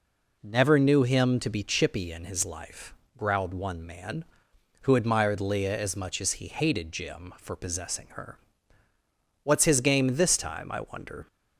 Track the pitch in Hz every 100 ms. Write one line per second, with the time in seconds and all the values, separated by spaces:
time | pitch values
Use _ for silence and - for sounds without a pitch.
0 | _ _ _ _ 107 113 131 147 139 143
1 | 123 131 127 123 117 104 101 - - 110
2 | 85 82 85 92 92 78 - - - -
3 | _ _ 104 98 92 92 95 85 82 87
4 | 98 156 - _ _ _ _ _ - 127
5 | 113 110 104 101 98 101 98 110 104 101
6 | 95 - 98 - 87 - 160 98 80 -
7 | 80 80 87 - - 90 90 87 85 -
8 | - - - - _ _ _ _ _ _
9 | _ _ _ _ 139 147 165 135 135 139
10 | 131 127 180 - 82 80 - 113 - -
11 | - - - _ _